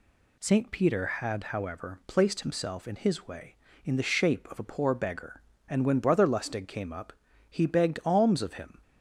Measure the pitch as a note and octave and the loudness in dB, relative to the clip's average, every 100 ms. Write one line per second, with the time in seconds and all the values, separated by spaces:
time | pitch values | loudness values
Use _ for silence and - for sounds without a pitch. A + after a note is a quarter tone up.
0 | _ _ _ _ - G#3 - - F3+ G#2 | _ _ _ _ 2 2 2 0 2 2
1 | F#2 - A#2 G#2+ - G#2+ F#2+ E2+ F#2 F#2+ | -4 -4 -4 -4 -4 -4 -4 -8 -10 -12
2 | - - G3 - D#3+ - G#2+ F#2 A#2 G#2 | 0 4 4 2 -6 -6 -8 -8 -10 -2
3 | G#3 E3+ - E2+ - _ _ - - C3 | 0 0 -8 -14 -14 _ _ -12 -4 -2
4 | - - F3+ A#2 - - G#2+ - C#3+ B2 | 0 2 2 0 -4 -12 -10 -2 0 0
5 | G2+ F2 - - _ _ _ C3+ C3 C3+ | -4 -6 -12 -18 _ _ _ -2 2 2
6 | B2 E3+ F3+ A2 - G#2+ F#2+ - F#2 E2 | 4 4 4 2 -4 -8 -8 -8 -8 -10
7 | - _ _ _ _ - E3 E3+ E3+ D#3 | -14 _ _ _ _ 0 2 4 2 0
8 | D#3+ F#3 A3+ D#3+ G#2+ - - - _ _ | 2 4 4 4 -2 -8 -16 -18 _ _